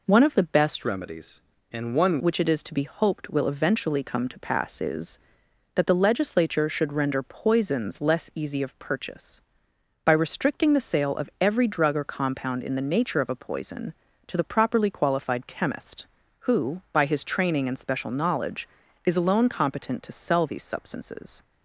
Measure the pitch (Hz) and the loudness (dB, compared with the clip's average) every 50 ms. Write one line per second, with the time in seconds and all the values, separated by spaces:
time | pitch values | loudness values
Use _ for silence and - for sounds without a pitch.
0 | _ - 196 226 277 302 - 208 180 - - 151 151 156 - - - 127 98 95 | _ 6 6 8 8 6 4 2 0 4 4 4 4 4 0 -4 -4 -4 -4 -4
1 | 90 82 82 82 78 - - - _ _ _ _ _ _ - 117 117 117 120 143 | -6 -8 -10 -12 -12 -16 -20 -20 _ _ _ _ _ _ -10 -6 -6 -2 2 2
2 | 180 190 175 135 170 175 160 - 165 160 160 147 - - 156 143 139 - - - | 2 4 2 2 2 0 2 2 2 2 2 0 -2 -4 -4 -4 -4 -4 -2 0
3 | 220 208 - - - - - 151 135 - 143 139 156 170 220 - - 160 147 143 | 0 0 0 -2 -8 -2 -2 0 0 0 0 0 2 2 2 2 0 -2 -2 -2
4 | 135 - - 123 123 131 - - - - 127 - - - - - - 76 71 80 | -2 -2 -2 -2 -2 -4 -6 -12 -4 -2 -2 -2 -2 -4 -6 -6 -4 -4 -4 -6
5 | - - - - _ _ _ _ _ _ _ _ _ _ _ - 165 - 180 180 | -6 -8 -12 -18 _ _ _ _ _ _ _ _ _ _ _ 0 2 2 4 4
6 | 190 208 233 - 302 - - 180 170 151 - 156 151 156 - - 160 147 143 151 | 4 2 2 2 -2 0 2 2 2 2 2 0 0 0 0 -2 -2 0 0 0
7 | 143 143 139 135 131 _ - - - 220 226 233 214 - 151 123 107 95 - - | 0 0 0 -2 -4 _ -18 -2 2 2 4 4 2 2 -2 -2 -2 -4 -6 -2
8 | 151 151 160 165 - - _ 160 151 143 143 139 135 131 _ _ - - 143 131 | 2 2 2 2 0 -8 _ -6 -6 -4 -2 -4 -4 -4 _ _ -6 -4 -4 -4
9 | - - - - - - - - _ _ _ _ _ _ _ _ _ _ _ _ | -4 -12 -14 -14 -16 -18 -20 -20 _ _ _ _ _ _ _ _ _ _ _ _
10 | _ 170 160 156 160 - - - - 285 - _ 320 302 294 277 - - - 147 | _ 4 4 4 2 -2 -4 0 0 0 2 _ 2 4 4 2 2 0 0 0
11 | 143 139 - - 147 - _ _ 180 202 214 233 254 220 196 165 160 151 147 151 | 0 0 -2 -4 -6 -8 _ _ 0 2 2 2 0 0 2 2 2 2 2 0
12 | 143 - - - 139 131 131 - - 131 127 127 - - 135 135 135 139 160 214 | -4 -4 -4 -2 -2 -2 -2 -2 -4 -4 -4 -4 -4 -4 -2 -2 -2 0 0 0
13 | 247 - - 147 127 - 131 _ - - 78 67 - - - - - 165 - _ | 0 0 0 -2 0 0 -4 _ -6 -6 -6 -6 -6 -6 -8 -8 -8 -10 -10 _
14 | _ _ _ _ _ - - 170 165 _ - 220 220 226 - 226 208 202 - - | _ _ _ _ _ -4 -4 -4 -4 _ 2 2 2 4 2 0 0 0 0 0
15 | 151 139 135 135 - - 123 123 - - - - 180 147 - - - - - - | 0 2 2 0 0 -2 -4 -4 -4 -10 -4 -2 -2 -2 -2 -4 -10 -14 -14 -16
16 | - _ _ _ _ _ _ _ - - 247 180 120 127 165 185 _ _ - 156 | -16 _ _ _ _ _ _ _ -2 0 2 2 2 -2 -4 -6 _ _ 2 2
17 | 143 143 151 143 - - - - 185 180 160 143 135 127 127 - - - 131 - | 4 4 0 -2 -2 -4 -2 0 0 2 2 0 0 -2 -4 -6 -4 -4 -4 -4
18 | - - 120 139 156 180 165 127 90 73 - - - _ _ _ _ _ _ _ | -4 -4 -4 -2 0 0 0 0 -2 -6 -6 -10 -14 _ _ _ _ _ _ _
19 | _ 180 165 180 170 180 196 220 240 247 - - - - - 180 - - 131 - | _ 0 0 2 2 2 4 4 2 2 2 0 0 0 0 -4 -6 -6 -6 -6
20 | - - - - - - 170 175 165 135 - - - - - - _ - - - | -6 -12 -14 -14 -2 0 2 2 2 0 -4 -10 -8 -8 -8 -8 _ -10 -12 -12
21 | - - - - - - - - _ _ _ _ | -12 -12 -14 -14 -14 -16 -16 -18 _ _ _ _